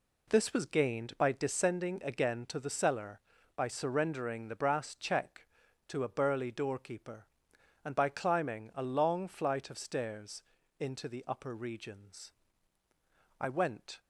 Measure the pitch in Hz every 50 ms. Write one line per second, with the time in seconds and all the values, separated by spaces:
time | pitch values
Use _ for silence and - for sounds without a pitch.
0 | _ _ _ _ _ _ - 220 - - - 247 175 - - 156 143 127 117 113
1 | 117 117 - _ 151 139 131 - 147 143 - - - 180 175 180 180 180 185 -
2 | - 139 127 - 139 120 117 117 120 - - 143 123 143 - - - 160 139 113
3 | 104 101 101 - _ _ _ _ _ _ _ - 131 120 - - - 131 127 147
4 | 156 165 151 131 123 117 113 113 113 110 113 - 147 139 143 151 147 - - _
5 | - - 185 135 - - _ - - _ _ _ _ _ _ _ _ - - 147
6 | 123 113 - - 139 139 139 131 131 123 113 - 143 135 131 127 _ - 120 107
7 | _ - 113 110 - _ _ _ _ _ _ _ _ _ _ _ _ 151 131 147
8 | 139 143 - - - 180 170 170 156 131 113 110 110 113 - 135 131 127 127 143
9 | 151 165 170 180 190 180 - - 165 143 135 135 - - 131 - - - - 139
10 | 120 110 107 107 104 104 - - _ _ _ _ _ _ _ _ 151 135 131 -
11 | - 131 117 127 - - 127 _ - 135 120 107 120 120 113 110 - 120 101 98
12 | 101 98 - - - - _ _ _ _ _ _ _ _ _ _ _ _ _ _
13 | _ _ _ _ _ _ _ _ - 135 127 165 185 147 110 - _ - - -
14 | _